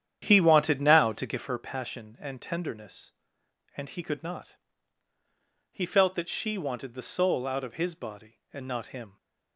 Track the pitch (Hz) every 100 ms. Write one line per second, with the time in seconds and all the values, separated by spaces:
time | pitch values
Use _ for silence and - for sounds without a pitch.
0 | _ _ - 202 165 156 - 135 143 156
1 | 117 107 120 123 - 123 - 135 123 123
2 | 110 113 147 131 - 170 165 110 107 -
3 | - _ _ _ _ _ _ - 143 -
4 | 160 147 165 170 - - _ _ _ _
5 | _ _ _ _ _ _ _ - 180 202
6 | 190 180 170 - 214 214 143 123 131 123
7 | - - 185 143 131 135 127 - 175 165
8 | 117 104 110 _ _ 143 131 123 110 131
9 | 107 98 _ _ _